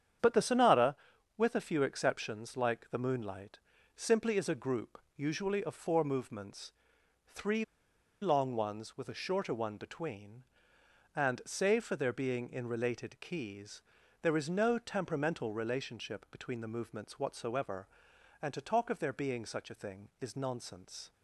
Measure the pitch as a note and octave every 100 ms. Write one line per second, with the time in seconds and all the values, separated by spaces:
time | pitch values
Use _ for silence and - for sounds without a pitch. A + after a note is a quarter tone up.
0 | _ _ F3 A3 - B3 A#3+ C3 B2 D3
1 | - _ _ - A#3 A3 - D#3+ C3+ -
2 | C#3+ - - G#2+ A2+ C3 A#2+ A2+ - B2
3 | B2+ B2+ G2+ F#2+ G2 - _ _ _ -
4 | - A3+ A3+ G3+ E3+ C#3 C3 B2 - -
5 | _ - C#3+ D3+ G3 G3+ D#3 - - E3
6 | D3 C3+ A#2 G#2+ G2+ - - _ _ _
7 | _ _ _ - G3 A3 A3 _ _ _
8 | _ _ G3 C#3+ C3 A#2 G#2 G#2 A2 -
9 | B2+ A2+ - F#3 F#3 A#2+ A2 G#2 G2+ -
10 | E3 G2+ G#2 A#2 - _ _ _ _ _
11 | _ - C3+ B2 - - G3 A3+ - F3
12 | C3+ A#2+ C3 B2 A#2+ C3 A#2+ A#2 A#2+ A#2
13 | A#2 - - F3 G#2+ G2+ G#2 - _ _
14 | _ _ E3 D#3 C#3+ F#3 A3+ A#3 - G#3
15 | E3 D3+ D3+ E3+ A#2 G#2+ A2+ C3 - A2+
16 | - G#2 - - - A#2+ A2+ A#2 A2+ A2+
17 | G#2 - C#3 - A#2 B2 C3+ F#2+ F#2+ -
18 | - - - - D3+ C#3 - A3+ A3+ A3+
19 | D3+ B2+ C#3 B2 G#2+ A#2 - A#2 G#2 F#2+
20 | G#2 _ B2+ C#3 C3 B2 - F#2 F#2 -
21 | - _